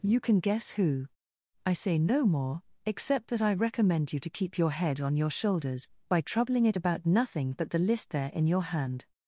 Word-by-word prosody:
You 215 +5 +3
can 225 -5 +3
guess 205 +5 0
who. 145 -10 0 0.6
I 185 - +1
say 175 -2 +1
no 240 - +2
more, 150 -3 0 0.2
except 235 +3 +1
that 235 -2 -2
I 210 -1 +3
recommend 190 - +1
you 145 - -2
to 165 - -6
keep 185 0 -5
your 165 -2 +2
head 150 -2 -2
on 140 +1 -1
your 155 +1 +1
shoulders, 150 - -1 0.2
by 175 -2 +3
troubling 240 - +1
it 215 -4 +2
about 175 -1 -1
nothing 170 - +1
but 160 +3 -5
the 165 - 0
list 225 +6 +1
there 140 -2 -3
in 155 -1 +1
your 180 +3 +2
hand. 135 -7 -4
175 Hz, 205 wpm, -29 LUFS, 150-215 Hz, 0.6 s, You